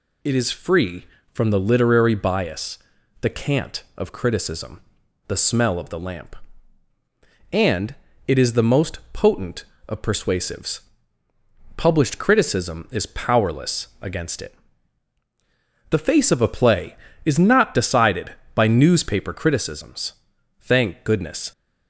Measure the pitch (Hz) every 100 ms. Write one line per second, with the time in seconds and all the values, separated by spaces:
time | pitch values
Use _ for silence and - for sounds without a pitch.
0 | _ _ 147 131 117 - - 185 98 87
1 | - _ _ - 113 101 98 120 120 120
2 | 117 107 98 95 85 78 - - _ _
3 | _ _ 113 - - 143 - - - -
4 | 90 - 123 107 - 80 60 - _ _
5 | _ _ - 95 - 117 117 87 78 85
6 | 90 85 - - - - - _ _ _
7 | _ _ _ _ _ 202 202 90 104 -
8 | _ _ - 131 123 117 113 131 156 -
9 | - - 208 190 90 - - _ - 107
10 | - 101 - 92 - - - - _ _
11 | _ _ _ _ _ _ - - 165 160
12 | 123 - - 220 170 95 87 82 - 113
13 | - - - 120 95 73 60 - - _
14 | 98 90 85 - - _ _ _ _ _
15 | _ _ _ _ _ _ _ _ _ 156
16 | - 311 - 143 107 - 123 92 80 -
17 | - - - 143 190 262 - - - 123
18 | 110 90 80 - - - 110 117 151 175
19 | - 101 87 87 160 131 - 76 58 -
20 | - _ _ _ _ _ - 127 107 -
21 | - 107 80 - - _ _ _